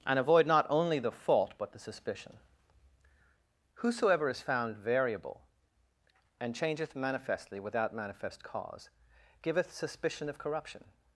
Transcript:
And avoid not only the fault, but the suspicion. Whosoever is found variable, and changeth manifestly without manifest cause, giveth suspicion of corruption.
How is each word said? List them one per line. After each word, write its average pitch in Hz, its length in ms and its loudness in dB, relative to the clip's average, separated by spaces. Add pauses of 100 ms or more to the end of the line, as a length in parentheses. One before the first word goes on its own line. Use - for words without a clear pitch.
And 135 120 2
avoid 147 300 6
not 156 220 6
only 156 300 2
the 117 120 0
fault, - 460 2
but - 160 -6
the 107 60 -16
suspicion. - 580 -10 (1400)
Whosoever 196 540 2
is 120 120 -6
found 120 360 -2
variable, 117 640 0 (960)
and 120 160 -4
changeth 156 400 -4
manifestly 131 640 -4
without 107 340 -2
manifest 101 500 -10
cause, - 460 -10 (520)
giveth 165 320 -2
suspicion - 560 -6
of 143 80 -10
corruption. - 480 -8 (300)